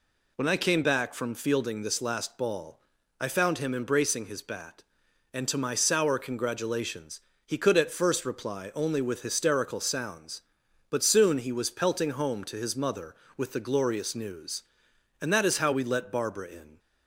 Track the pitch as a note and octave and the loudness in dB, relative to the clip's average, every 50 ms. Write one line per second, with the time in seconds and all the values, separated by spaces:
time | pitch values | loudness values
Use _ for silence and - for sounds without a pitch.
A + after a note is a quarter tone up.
0 | _ _ _ _ _ _ _ - C3+ D3+ F#3 F#3 - F3+ F3+ E3 C#3+ D3 C#3 B2+ | _ _ _ _ _ _ _ -2 2 2 2 2 4 4 4 4 4 4 4 4
1 | B2 - - - C3 A#2+ A2+ - - D3 C#3+ C3+ A#2 A#2 A2 G#2+ G#2+ G#2+ - - | 2 -2 -4 -6 -4 -4 -4 -2 2 2 2 2 2 -2 -6 -4 -4 -4 -4 -2
2 | B2+ A#2+ A#2 A2 - - _ - B2+ A#2 G#2 F#2 D#2+ D#2+ - _ _ _ _ _ | -2 -2 -2 -2 -4 -8 _ -4 -4 -4 -2 -6 -8 -12 -18 _ _ _ _ _
3 | _ _ _ _ B2+ C3+ - F#3 F3+ F3+ E3 - C#3+ C3 B2+ B2+ A#2+ - C#3+ D3 | _ _ _ _ -6 -2 2 2 2 2 2 0 -2 -2 -2 -4 0 2 2 4
4 | D3 - - B2 G#2+ F#2+ G#2+ F#2 - - A2 F#2 E2 E2 - - _ _ _ _ | 4 2 0 -2 -4 -8 -10 -12 -10 -10 -10 -10 -10 -16 -18 -20 _ _ _ _
5 | _ _ _ _ _ _ - C3 C3 C3 - C#3 C3 B2 A#2+ A2 - - E3+ D#3+ | _ _ _ _ _ _ -8 -4 -4 -2 -2 -2 -2 -2 0 0 2 2 4 4
6 | D#3 D3+ C3+ B2+ - - B2+ A2 B2 A#2+ A#2 A2+ A2+ A2+ A#2 A#2 A2+ - - F2+ | 4 2 2 0 -2 -6 -4 -2 -2 -2 -2 -2 -2 -2 -2 -2 -2 -4 -8 -10
7 | D#2 D#2 - - _ _ _ _ _ - D3+ C#3+ - G3 F#3+ E3+ D3+ D#3+ - - | -12 -16 -18 -18 _ _ _ _ _ -8 -6 4 4 6 6 6 4 2 0 2
8 | F3 F3+ D#3+ - - C3 A#2 - - A2+ G2+ F#2+ F#2+ G2+ - D3+ D3+ D#3+ D#3 C#3+ | 2 2 2 2 -2 -4 -8 -6 -8 -8 -8 -6 -10 -8 -4 -2 -2 0 0 0
9 | C3 A#2+ A#2+ - - A#2+ - - - D#3+ D3 C3+ A#2+ - - G2+ - - - C3+ | 0 0 -2 -2 -4 -4 -2 2 2 4 4 4 0 -2 -4 -4 -2 -2 -2 -2
10 | A#2+ G#2+ E2+ D#2+ D#2 D#2+ - - _ _ _ _ _ _ _ _ _ _ - C#3+ | -6 -8 -10 -14 -14 -14 -14 -14 _ _ _ _ _ _ _ _ _ _ -2 2
11 | - - - G#3+ G#3+ F3+ D3+ C3 A#2 C3 A#2+ A#2+ A#2+ - - - F3 F#3 E3 - | 2 6 8 8 8 8 6 2 0 -2 -2 -2 -2 -4 -2 0 0 0 2 2
12 | E3 D3+ B2+ B2+ D3+ C#3 A#2+ G2+ F#2+ - - G#2+ A#2 A2+ G#2+ C3 C#3+ C3+ A2 B2 | -2 -2 -2 -2 -2 -2 -2 -4 -6 -8 -6 -6 -4 -4 -2 0 -2 -2 -2 -4
13 | E2 D#2+ - _ - - - - C3 - - A#2+ G#2 A#2 C3+ C#3 C3+ B2 A2+ G#2+ | -10 -12 -16 _ -20 -18 -6 -6 -6 -4 -4 -6 -2 0 2 2 4 2 0 0
14 | F#2 - - A#2+ A2 G2+ F2+ D#2+ D#2 - - - _ _ _ _ _ _ _ _ | -4 -4 -6 -6 -6 -6 -8 -10 -10 -8 -10 -10 _ _ _ _ _ _ _ _
15 | _ _ _ _ - D3+ G3 A3 G3+ F3+ - - D#3 D3+ C3+ C3+ B2+ A#2+ B2 B2 | _ _ _ _ -2 2 2 4 4 2 2 4 2 2 2 2 0 0 0 -2
16 | A#2+ G2+ B2 A#2+ A#2 A2 F#2+ G2 F#2 F2 E2+ E2+ D#2 D2+ D2+ _ _ _ _ _ | -2 -2 -2 -2 -2 -2 -4 -6 -10 -10 -12 -16 -18 -20 -20 _ _ _ _ _
17 | _ | _